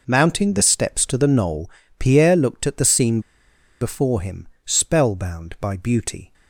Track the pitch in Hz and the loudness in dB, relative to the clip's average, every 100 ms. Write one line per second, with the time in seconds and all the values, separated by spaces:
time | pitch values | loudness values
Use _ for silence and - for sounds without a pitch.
0 | - 127 165 - 101 98 - - 117 - | 0 2 2 2 -2 0 0 0 -2 -4
1 | - 123 143 135 90 78 82 - _ _ | -4 0 2 2 0 -4 -10 -16 _ _
2 | 127 139 160 180 131 - 143 - 131 - | 2 4 6 4 0 -2 -8 -2 0 2
3 | 120 113 - _ _ _ _ _ 113 - | 2 0 -4 _ _ _ _ _ -8 -2
4 | 135 117 98 90 85 _ - - - 165 | -2 -2 -4 -12 -16 _ -4 -4 0 2
5 | 127 92 90 82 82 - 101 98 117 120 | 2 0 -6 -8 -14 -8 -8 -6 -2 -2
6 | - 92 - _ | -2 -12 -18 _